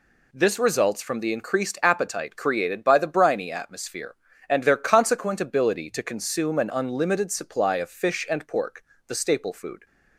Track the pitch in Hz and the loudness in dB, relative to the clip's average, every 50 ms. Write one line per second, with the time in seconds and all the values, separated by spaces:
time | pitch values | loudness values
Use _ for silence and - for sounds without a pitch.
0 | _ _ _ _ _ _ _ 131 160 202 - - 240 233 156 131 104 101 104 - | _ _ _ _ _ _ _ 2 2 2 4 2 0 2 4 4 4 4 4 0
1 | - - 127 113 110 113 113 113 - - - 202 196 - - - - 175 175 - | -6 -6 -6 -2 -2 -2 -2 -2 -2 0 0 0 0 -2 -4 2 2 2 4 2
2 | 131 - - 98 78 71 _ - - 147 127 113 92 87 98 104 - 131 139 147 | 0 -4 -4 -8 -8 -8 _ -2 -2 0 0 2 0 -2 -2 0 4 6 6 6
3 | 170 160 151 185 185 160 131 104 92 85 82 87 - _ 95 90 - - - 87 | 4 2 4 4 4 4 4 0 -4 -8 -8 -8 -10 _ -12 -14 -14 -12 -10 -12
4 | 71 - - _ _ _ _ _ - - 139 139 127 143 143 139 - - - 226 | -12 -12 -14 _ _ _ _ _ -2 0 0 2 4 4 2 2 2 4 4 4
5 | 233 - 240 - - 202 196 190 180 123 - 139 127 113 98 85 78 78 - - | 4 4 -2 -2 -2 -6 -4 -4 -6 -2 0 2 2 2 2 0 -6 -8 -10 -10
6 | 120 - 120 107 - - - 165 160 156 160 151 120 107 - 131 131 127 123 131 | -10 -8 -10 -8 -8 -6 -4 -2 -2 0 0 0 -2 -2 -2 -4 -4 -4 -2 -2
7 | 160 180 196 185 208 180 - - - _ - 120 104 95 95 90 87 - - - | -2 -2 0 -2 -2 -4 -6 -10 -10 _ -2 0 0 2 2 0 -4 -6 -6 -2
8 | - 175 - - - - 160 151 - _ - 110 - - _ - _ _ _ _ | -2 -2 -2 -2 -4 -4 -6 -6 -6 _ -4 -4 -4 -4 _ -18 _ _ _ _
9 | _ _ 120 - - - 156 127 - 98 - - - 80 - - - _ _ _ | _ _ -8 -4 0 0 0 0 0 -8 -8 -8 -12 -12 -12 -12 -18 _ _ _
10 | _ _ _ | _ _ _